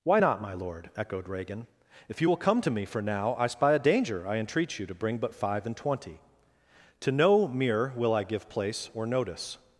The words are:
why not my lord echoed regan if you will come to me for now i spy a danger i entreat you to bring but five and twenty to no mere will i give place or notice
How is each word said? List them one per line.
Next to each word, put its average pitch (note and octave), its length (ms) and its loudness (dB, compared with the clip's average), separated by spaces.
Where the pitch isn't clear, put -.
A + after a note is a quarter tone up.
why F#3+ 160 6
not C#3+ 240 4
my G2+ 120 -6
lord F2 420 -8
echoed F#2+ 320 -6
regan F#2+ 400 -8
if - 140 -6
you D#3+ 80 4
will F3 100 4
come A3 240 2
to D#3+ 100 0
me G#2 140 -2
for A2 160 -4
now G#2 380 -2
i A#2+ 80 2
spy C#3+ 260 2
a D3+ 60 4
danger C3+ 480 2
i G#2 100 -2
entreat A2 420 -4
you G2+ 80 -6
to F#2 80 -10
bring A2+ 220 -2
but A2+ 160 -4
five G2+ 320 -4
and A#2 100 -6
twenty G#2+ 440 -6
to C#3 120 0
no F#3 360 6
mere B2+ 480 0
will A#2 180 2
i G#2+ 100 2
give G#2 260 -4
place G#2+ 440 -4
or A2+ 120 -6
notice A#2 520 -4